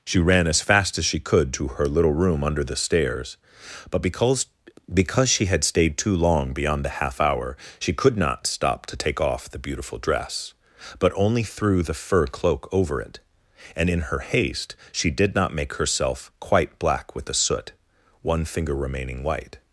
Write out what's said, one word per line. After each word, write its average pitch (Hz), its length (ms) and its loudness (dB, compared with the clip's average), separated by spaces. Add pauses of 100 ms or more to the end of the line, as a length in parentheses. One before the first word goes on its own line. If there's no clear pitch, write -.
She - 140 2
ran 87 280 6
as 80 140 2
fast 101 360 2
as - 80 -2
she - 140 0
could 71 340 2
to 71 160 -6
her 73 180 -2
little 78 260 2
room 80 300 2
under 73 200 0
the 65 120 -6
stairs, 65 640 -2 (520)
but - 120 -2
because 120 460 0 (440)
because 95 380 4
she - 160 2
had 87 180 0
stayed 82 340 2
too 104 160 0
long 82 380 2
beyond 71 320 -2
the 69 60 -4
half 69 320 -4
hour, 64 340 0 (240)
she - 140 -2
could 127 240 2
not 73 280 -2
stop - 420 -2
to - 100 -12
take - 240 -2
off 65 280 -2
the - 100 -12
beautiful 65 380 -8
dress, - 560 -4 (460)
but - 160 4
only 110 280 2
threw 101 380 2
the 82 120 -2
fur 82 320 2
cloak 78 480 -2
over 85 260 0
it, - 220 -12 (520)
and 85 160 0
in 85 140 0
her 71 200 -4
haste - 540 -2 (160)
she - 200 -2
did 101 240 2
not 95 180 2
make 73 220 -4
herself - 640 -2
quite - 400 0
black 73 360 -2
with 62 120 -10
the - 80 -6
soot, - 380 -2 (500)
one 82 220 0
finger 78 300 -4
remaining 65 480 -6
white. - 360 -4 (140)